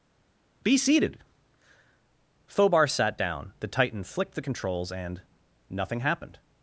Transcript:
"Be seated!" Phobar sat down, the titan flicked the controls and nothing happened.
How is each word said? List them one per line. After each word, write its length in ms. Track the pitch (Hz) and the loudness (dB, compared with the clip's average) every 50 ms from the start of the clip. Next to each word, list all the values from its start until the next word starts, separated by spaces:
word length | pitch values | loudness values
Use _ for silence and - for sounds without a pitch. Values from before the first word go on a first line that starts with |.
| _ _ _ _ _ _ _ _ _ _ _ _ | _ _ _ _ _ _ _ _ _ _ _ _
"Be 140 | _ 214 269 | _ 2 2
seated!" 420 | 254 - 262 302 - - 80 - - - _ _ _ _ _ _ _ _ _ _ _ _ _ _ _ _ _ _ _ _ _ _ _ _ | 4 4 4 4 4 2 0 -4 -10 -20 _ _ _ _ _ _ _ _ _ _ _ _ _ _ _ _ _ _ _ _ _ _ _ _
Phobar 420 | _ - - 202 190 170 160 151 139 | _ 2 4 4 6 6 4 4 4
sat 300 | - - 110 107 - | 4 0 0 0 0
down, 360 | - 98 87 80 73 - 98 - _ | -2 -4 -4 -2 -6 -8 -12 -10 _
the 60 | - | -10
titan 360 | 104 - - 127 110 - 104 92 | -4 0 0 0 0 0 -8 -10
flicked 320 | - - 175 190 - _ | -6 -4 -4 -4 -4 _
the 60 | 160 | -8
controls 520 | - 143 120 - - 98 90 87 90 90 | -6 -6 -6 -4 -4 -4 -4 -4 -6 -6
and 300 | 92 92 90 87 87 90 - _ _ _ _ _ _ _ _ _ | -6 -8 -6 -6 -8 -8 -10 _ _ _ _ _ _ _ _ _
nothing 300 | - 95 95 - 120 117 | -6 -6 -4 -4 -4 -4
happened. 400 | 123 143 170 - - - - - _ _ _ _ | -2 -4 -4 -4 -8 -18 -18 -20 _ _ _ _